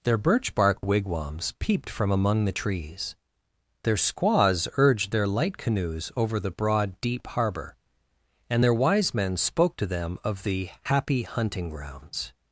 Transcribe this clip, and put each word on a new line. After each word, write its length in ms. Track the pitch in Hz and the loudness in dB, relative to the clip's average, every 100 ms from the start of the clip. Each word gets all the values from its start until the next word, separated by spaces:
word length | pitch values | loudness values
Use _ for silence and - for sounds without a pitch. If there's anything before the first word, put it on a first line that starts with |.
Their 140 | - 113 | 2 2
birch 380 | 156 240 - | 4 2 0
bark 240 | - 101 98 | 2 2 2
wigwams 720 | 98 104 98 82 73 78 - - | 0 0 0 -4 -4 -6 -8 -4
peeped 280 | - 196 - | -2 -2 -2
from 240 | - 101 | -2 2
among 340 | 98 98 110 | 4 4 4
the 140 | 101 - | 2 0
trees, 580 | 104 92 78 85 - - _ _ _ _ _ _ | -4 -4 -6 -10 -12 -12 _ _ _ _ _ _
their 140 | 113 107 | 0 2
squaws 720 | - - 190 214 98 92 - - | 2 2 2 4 4 2 -2 2
urged 340 | 139 117 - | 4 4 0
their 160 | 113 101 | 0 0
light 300 | 104 180 - | 0 -2 -4
canoes 540 | - 104 87 80 - - | -2 0 0 -4 -6 -2
over 240 | 113 110 | -2 -2
the 120 | 92 | -4
broad 480 | - 107 107 104 - | -2 0 0 0 -4
deep 260 | 120 123 - | -4 -4 -6
harbour, 480 | - 113 90 - - _ _ _ _ _ _ _ | -2 -2 -4 -12 -16 _ _ _ _ _ _ _
and 140 | 120 | 2
their 120 | 123 | 4
wise 380 | 117 135 208 185 | 4 2 2 0
men 240 | 113 95 92 | 0 0 0
spoke 380 | - - 175 - | -2 2 0 0
to 100 | 95 | -4
them 320 | 90 85 92 | -2 -4 -4
of 200 | 113 98 | -4 -4
the 260 | 107 95 92 - | -2 -2 -4 -10
"happy 400 | - 139 - 131 | -2 -2 0 -4
hunting 460 | - - 110 95 85 | -2 -4 -2 -2 -6
grounds." 640 | 78 71 67 69 - - _ _ | -8 -10 -14 -12 -12 -12 _ _